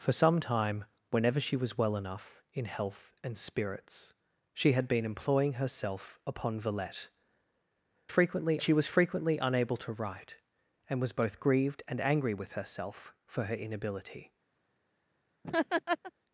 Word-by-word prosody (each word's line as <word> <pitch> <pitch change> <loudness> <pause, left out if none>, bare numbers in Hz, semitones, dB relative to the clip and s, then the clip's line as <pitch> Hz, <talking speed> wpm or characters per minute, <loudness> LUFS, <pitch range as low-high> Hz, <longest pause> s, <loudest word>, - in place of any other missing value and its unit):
For 130 - +3
some 160 +5 +7
time, 105 -7 0 0.3
whenever 120 +4 +4
she 140 0 0
was 125 -5 -2
well 110 -3 +2
enough 95 0 -8
in 130 - -3
health 100 -1 -6
and 120 -5 -6
spirits, - - -1 0.4
she 150 - +5
had 130 -1 +2
been 120 -3 +2
employing 140 +7 +2
herself 125 -7 -3
upon 115 -2 -3
Villette; 105 -3 -4 1.0
frequently 165 -3 +3
she 160 - +5
was 150 -1 +6
frequently 165 -3 +3
unable 125 -2 +2
to 115 - -7
write, 105 -4 -8 0.5
and 130 -2 -1
was 130 - 0
both 115 -4 -1
grieved 140 0 +3
and 125 - -4
angry 135 -5 +2
with 100 -1 -8
herself - - -5
for - - -3
her 115 +3 -2
inability. 105 -3 -7
120 Hz, 135 wpm, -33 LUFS, 105-140 Hz, 1.0 s, some